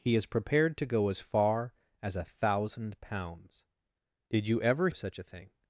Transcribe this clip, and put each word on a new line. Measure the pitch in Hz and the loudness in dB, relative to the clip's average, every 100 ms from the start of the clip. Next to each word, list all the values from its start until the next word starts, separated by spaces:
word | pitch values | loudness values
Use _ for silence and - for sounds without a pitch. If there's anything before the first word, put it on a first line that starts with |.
He | 123 | 4
is | 113 | 2
prepared | - 117 - 147 165 156 | 2 -4 0 2 2 0
to | 131 | -2
go | 117 101 | 2 2
as | 98 | 0
far | - 107 104 113 120 _ _ _ | -2 2 4 2 -4 _ _ _
as | 104 | -6
a | 90 | -6
thousand | 85 _ 107 101 107 - 110 - | -8 _ 0 2 -2 -6 -8 -10
pounds. | - 101 87 85 90 - _ _ _ _ _ _ _ | -8 -6 -6 -10 -20 -20 _ _ _ _ _ _ _
Did | 110 104 | -2 2
you | 113 | 2
ever | 117 139 180 | 2 2 0
of | - | -2
such | 95 - | -10 -10
a | |
thing? | - 90 95 _ | -14 -16 -18 _